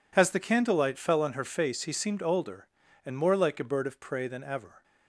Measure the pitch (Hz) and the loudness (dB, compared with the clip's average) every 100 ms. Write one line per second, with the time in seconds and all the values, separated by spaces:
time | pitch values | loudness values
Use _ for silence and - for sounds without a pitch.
0 | _ - 180 190 - 233 233 175 135 131 | _ 4 4 2 0 2 4 4 2 0
1 | - 160 151 127 127 - 151 120 - 143 | 2 2 2 -4 -6 -2 -2 -2 -6 -4
2 | 208 208 165 180 131 95 - _ _ _ | -4 -2 0 -2 -2 -12 -18 _ _ _
3 | 139 131 170 196 165 - 123 135 135 - | -10 0 2 4 2 0 -4 -2 -2 -8
4 | - 131 127 127 139 135 92 - _ _ | -8 -6 -6 -8 -8 -8 -10 -20 _ _